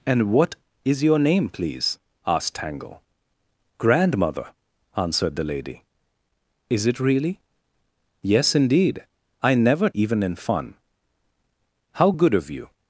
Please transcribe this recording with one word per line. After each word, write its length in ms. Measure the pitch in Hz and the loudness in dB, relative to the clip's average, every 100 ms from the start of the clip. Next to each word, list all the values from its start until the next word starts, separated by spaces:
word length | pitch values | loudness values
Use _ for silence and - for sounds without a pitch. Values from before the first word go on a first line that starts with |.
"And 260 | - 123 104 | 0 0 2
what 240 | 117 170 - _ _ | 2 2 -4 _ _
is 200 | 135 139 | -4 0
your 160 | 151 156 | 2 4
name, 300 | 143 190 113 | 4 2 0
please?" 500 | - 85 65 - - _ _ | -4 -6 -4 -8 -8 _ _
asked 300 | - 80 - | -2 -2 -2
Tangle. 460 | - 78 71 - - _ _ _ _ _ _ _ _ | -8 -10 -10 -12 -18 _ _ _ _ _ _ _ _
"Grandmother," 680 | 113 139 185 117 82 69 58 _ _ _ _ | 2 4 2 2 -2 -2 -12 _ _ _ _
answered 400 | - 90 80 87 | -4 -2 -2 -2
the 80 | 73 | -4
lady. 400 | 76 71 65 64 _ _ _ _ _ _ _ _ _ | -6 -6 -8 -16 _ _ _ _ _ _ _ _ _
"Is 160 | 113 | -2
it 140 | 110 123 | -2 0
really?" 400 | 131 135 156 196 _ _ _ _ _ _ _ _ | 0 0 -2 -10 _ _ _ _ _ _ _ _
"Yes, 340 | 98 107 143 | 0 2 2
indeed. 500 | 151 131 147 180 - - _ _ _ | 0 2 2 2 -2 -16 _ _ _
I 140 | 127 | 0
never 340 | 127 117 156 208 | 4 4 2 0
even 280 | 104 107 110 | 0 -2 0
in 140 | 95 85 | -2 -4
fun." 400 | - 92 62 - _ _ _ _ _ _ _ _ _ _ _ | -4 -4 -6 -18 _ _ _ _ _ _ _ _ _ _ _
"How 180 | - 185 | 0 2
good 240 | 160 170 | 4 2
of 160 | 98 73 | 2 -2
you!" 200 | 95 120 _ | -12 -14 _